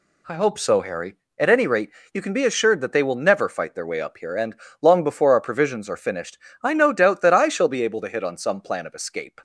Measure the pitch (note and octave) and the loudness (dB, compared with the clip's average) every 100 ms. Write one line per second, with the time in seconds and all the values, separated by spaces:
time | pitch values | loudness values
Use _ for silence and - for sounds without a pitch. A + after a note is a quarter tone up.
0 | _ _ - E3+ G#3 G3+ - G#2 F#2 E2+ | _ _ -14 -2 -2 0 0 0 0 -8
1 | F2 _ _ - D#3 A#3+ F#3 A2 G#2+ - | -10 _ _ -4 2 2 2 0 -2 -14
2 | _ G3 F#3+ G#3 C4 - A3 F#3+ B2 D3 | _ -8 -4 -2 -2 2 0 0 0 0
3 | C3+ B2 E3 - G#2 - E2 - E2 D#2+ | 0 0 2 2 0 -4 -6 -6 -6 -6
4 | D2+ - E2+ F#2+ A2+ - - _ D3+ F3+ | -6 -10 -8 -4 -6 -8 -20 _ 4 4
5 | D3 - C#3+ B2 - A#2 D3 B2 G2 F2 | 2 2 4 4 2 -2 -2 -2 -10 -6
6 | A#2 F#2 E2 - - - B3+ D#4 D4 G#3 | -6 -6 -12 -18 -20 -8 -4 2 2 4
7 | F3+ F#3+ F3 F#3 D#4 - E3 C3 A2+ G#2+ | 2 4 4 4 2 2 0 0 -2 -4
8 | G2+ A2+ F#2 F2 A2+ G2 - F#2+ D#2+ - | -6 -6 -6 -4 -6 -6 -6 -6 -6 -12
9 | - G2 C#2+ - | -10 -10 -12 -18